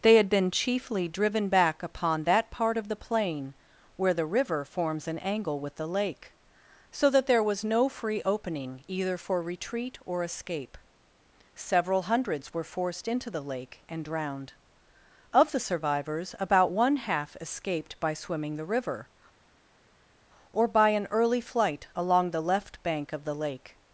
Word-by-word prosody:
They 225 0 +10
had 210 -3 +7
been 190 -3 +3
chiefly 245 -5 0
driven 210 +5 +1
back 180 -4 +4
upon 165 -2 -1
that 220 +7 +4
part 225 -1 0
of 220 -2 -3
the 215 - -3
plain 170 - -2 0.4
where 185 0 +3
the 165 -2 -1
river 165 - 0
forms 155 0 -3
an 160 0 -4
angle 190 -7 -2
with 145 0 -8
the 155 - -5
lake, 200 +4 -3 0.6
so 285 - +4
that 270 -1 +4
there 240 -4 +6
was 210 0 -1
no 225 +4 +3
free 220 -5 -3
opening 155 -10 -3
either 185 -1 -2
for 180 0 -2
retreat 235 +8 -6
or 180 -1 -2
escape. 170 -5 -6 0.8
Several 185 +1 +1
hundreds 215 - -1
were 165 0 -3
forced 180 +4 -5
into 245 +1 -2
the 160 -9 -6
lake 130 -2 -9
and 165 -1 -7
drowned. 150 -3 -5 0.8
Of 300 - +7
the 270 - 0
survivors, 155 - -2
about 190 -1 +5
one 240 +9 +4
half 150 - -2
escaped 165 0 -5
by 160 -2 0
swimming 150 -2 -5
the 155 +1 -7
river, 240 +6 -3 1.4
or 230 +1 +3
by 215 -1 +6
an 210 -1 +1
early 235 +3 +3
flight 220 - -1
along 180 0 +3
the 160 -1 -1
left 190 +4 -1
bank 155 -3 -3
of 150 -1 -7
the 150 -2 -4
lake. 145 -4 -7
180 Hz, 165 wpm, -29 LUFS, 155-220 Hz, 1.4 s, They